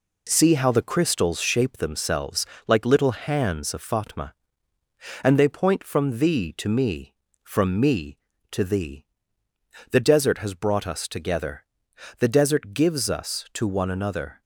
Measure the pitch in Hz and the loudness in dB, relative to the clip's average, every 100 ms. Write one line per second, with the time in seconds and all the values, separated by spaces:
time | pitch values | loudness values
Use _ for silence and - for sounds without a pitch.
0 | _ _ - - 160 151 131 120 - - | _ _ -4 2 4 4 4 2 0 0
1 | 170 - 87 85 - 120 - - 78 76 | 0 0 0 0 -2 0 -2 -2 -6 -4
2 | - 78 71 - - - - 113 120 139 | -4 -4 -4 -8 -8 -12 2 2 6 4
3 | 139 117 - 147 113 78 71 90 - 110 | 4 -2 -4 -2 0 -2 -6 -10 -4 -4
4 | 101 - 71 _ _ _ _ _ _ _ | -4 -10 -10 _ _ _ _ _ _ _
5 | - - - 139 147 - 185 190 - 151 | -18 0 4 6 4 2 0 0 0 0
6 | 143 117 160 147 82 - 104 113 127 76 | 0 0 0 0 -4 -4 -2 0 0 -2
7 | 67 _ _ _ - - 95 92 139 110 | -10 _ _ _ -4 0 2 2 2 0
8 | 73 - _ _ _ - 92 101 78 71 | -6 -16 _ _ _ -4 0 0 -2 -10
9 | _ _ _ _ _ _ _ - - 131 | _ _ _ _ _ _ _ -20 -2 2
10 | 120 151 139 90 104 92 107 104 92 78 | 4 4 4 -2 -4 -4 -2 -2 -2 -8
11 | - 92 85 82 76 71 _ _ _ _ | -8 -8 -4 -4 -4 -10 _ _ _ _
12 | - - 120 143 143 151 101 101 165 151 | -20 -2 2 4 4 0 -4 0 0 0
13 | 104 76 - - - - 110 95 92 92 | -4 -4 -6 -10 -10 -4 -2 0 -2 -2
14 | 101 87 71 - | -4 -6 -8 -14